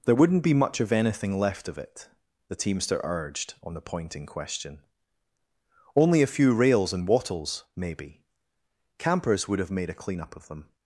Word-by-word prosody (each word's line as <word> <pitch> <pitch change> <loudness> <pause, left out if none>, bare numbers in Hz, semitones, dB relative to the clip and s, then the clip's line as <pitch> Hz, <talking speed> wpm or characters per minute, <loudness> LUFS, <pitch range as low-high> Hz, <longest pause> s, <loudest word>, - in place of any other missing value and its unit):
"There 120 - +6
wouldn't 180 +7 +6
be 160 -4 +4
much 135 -1 +2
of 115 -4 -1
anything 110 -3 +1
left 100 0 -2
of - - -9
it," - - -14 0.4
the - - -9
teamster 95 -2 -1
urged 80 -4 -5
on 80 - -11
the 80 - -11
point 85 -1 -9
in 75 0 -11
question; 70 0 -8 1.1
"only 155 +1 +7
a - - +3
few 135 -3 +4
rails 120 -6 +4
and 90 -2 -5
wattles, 90 - 0
maybe. 90 -3 -10 0.7
Campers 170 - +1
would 100 0 -1
have 95 - -3
made 95 -2 -4
a - - -10
clean 95 -3 -8
up 80 - -12
of - - -20
them." 75 +1 -15
100 Hz, 180 wpm, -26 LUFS, 85-125 Hz, 1.1 s, only